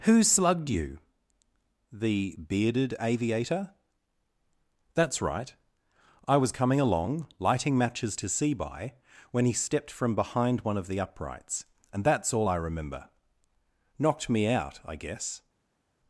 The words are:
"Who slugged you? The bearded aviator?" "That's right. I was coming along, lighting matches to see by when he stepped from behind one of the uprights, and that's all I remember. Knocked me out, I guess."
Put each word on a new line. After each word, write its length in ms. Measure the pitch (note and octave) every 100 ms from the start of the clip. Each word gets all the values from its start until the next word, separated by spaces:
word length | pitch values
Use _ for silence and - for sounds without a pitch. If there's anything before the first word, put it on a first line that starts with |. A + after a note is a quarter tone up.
"Who 180 | - A3+
slugged 480 | G#3+ - F3 F3+ C#3+
you? 260 | F#2 C#2+ C#2+ _ _ _ _ _ _ _ _ _
The 440 | G#2 A2+ G#2 G2
bearded 600 | - D#2 G2 A2 A#2+ C3 A#2
aviator?" 720 | A2+ A#2+ A#2 A2+ A#2+ F3 G3 _ _ _ _ _ _ _ _ _ _ _ _
"That's 280 | - E3 -
right. 320 | E2 D#2+ C3 - _ _ _ _ _ _
I 120 | - C#3
was 160 | C3
coming 260 | - B2+ C#3
along, 480 | C3 E2+ F2+ D#3 C3+ -
lighting 400 | F#2 B2+ D#3 C3
matches 380 | A#2+ - A2+
to 160 | - G2+
see 240 | - D3+
by 400 | A#2 D2 C#2 A#2 _ _ - -
when 140 | B2 B2
he 80 |
stepped 360 | A2 - D3 -
from 240 | - B2
behind 480 | G#2 G2+ A#2+ B2 A#2+
one 160 | A2 G#2
of 80 | F2+
the 140 | F#2+
uprights, 640 | F#2 - C#2+ B1+ - - - _ _
and 120 | G2
that's 280 | G#2 D3 -
all 160 | A2+ G#2
I 100 | F2+
remember. 540 | E2 E2 D2+ C2+ - _ _ _ _ _ _ _ _ -
Knocked 300 | D3+ C#3+ -
me 200 | A2+ G#2+
out, 340 | A#2+ C#2 -
I 140 | - D#2
guess." 460 | D2+ F#2+ - - _ _ _ _ _ _